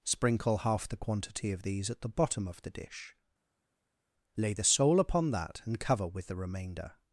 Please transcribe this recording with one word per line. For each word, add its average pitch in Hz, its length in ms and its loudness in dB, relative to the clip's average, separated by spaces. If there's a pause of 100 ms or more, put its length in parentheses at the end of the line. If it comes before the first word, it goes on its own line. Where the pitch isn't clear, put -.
Sprinkle 117 560 2
half 110 300 0
the - 80 -6
quantity - 560 -4
of 90 100 -6
these 98 280 -4
at - 120 -8
the 117 80 -4
bottom 107 380 0
of - 140 -12
the - 80 -10
dish, - 460 -14 (1200)
lay 107 160 2
the 104 100 -2
sole 156 380 6
upon 165 300 2
that 85 340 -4
and 113 160 -4
cover 101 260 2
with 92 220 -8
the 92 80 -6
remainder. 92 640 -8 (140)